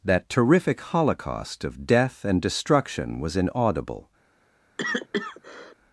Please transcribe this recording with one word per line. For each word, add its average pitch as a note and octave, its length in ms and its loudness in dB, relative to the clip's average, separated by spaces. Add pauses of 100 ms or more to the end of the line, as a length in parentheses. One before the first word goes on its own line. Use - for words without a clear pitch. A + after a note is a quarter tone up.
That F#2 260 2
terrific C3+ 520 2
holocaust D#2 800 -2
of C2+ 220 -8
death A#2+ 400 2
and F#2+ 160 2
destruction E2 760 0
was D#2 180 -4
inaudible. D#2+ 720 -2 (1800)